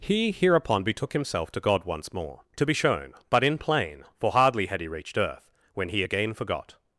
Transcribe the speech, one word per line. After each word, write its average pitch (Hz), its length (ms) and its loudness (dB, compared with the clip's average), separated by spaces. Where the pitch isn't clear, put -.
He 214 300 0
hereupon 165 520 2
betook 110 300 -4
himself 104 380 -4
to - 80 -6
God 98 240 4
once 80 280 -8
more 78 300 -8
to 147 100 2
be 151 80 0
shown, 85 400 0
but 120 140 4
in 147 160 0
plain, 85 440 -2
for 107 120 0
hardly 123 340 4
had 90 160 -4
he 82 60 -6
reached 80 300 -6
earth, 82 340 -4
when 92 140 -4
he 95 140 0
again 101 300 -2
forgot. 92 440 -6